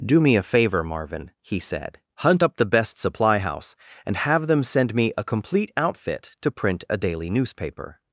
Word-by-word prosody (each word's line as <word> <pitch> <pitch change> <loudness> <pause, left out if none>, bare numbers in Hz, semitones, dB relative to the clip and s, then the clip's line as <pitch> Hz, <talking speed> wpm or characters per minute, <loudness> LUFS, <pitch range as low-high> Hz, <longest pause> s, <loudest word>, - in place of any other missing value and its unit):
"Do 150 +6 +5
me 140 -7 +6
a 100 - +3
favor, 110 -5 +3
Marvin," 80 -1 -8
he - - -5
said. - - -7 0.2
"Hunt 175 +3 +4
up 170 - +3
the 120 - +2
best 115 +1 +2
supply 110 -2 +2
house 95 -3 -6 0.3
and - - -3
have 155 +2 +2
them 155 -3 +3
send 125 -2 +1
me 115 -2 +2
a 105 - -2
complete 180 - -2
outfit - - -3
to - - 0
print 95 -4 -2
a 105 - 0
daily 85 -4 -4
newspaper. 125 +5 -4
115 Hz, 190 wpm, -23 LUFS, 100-145 Hz, 0.3 s, me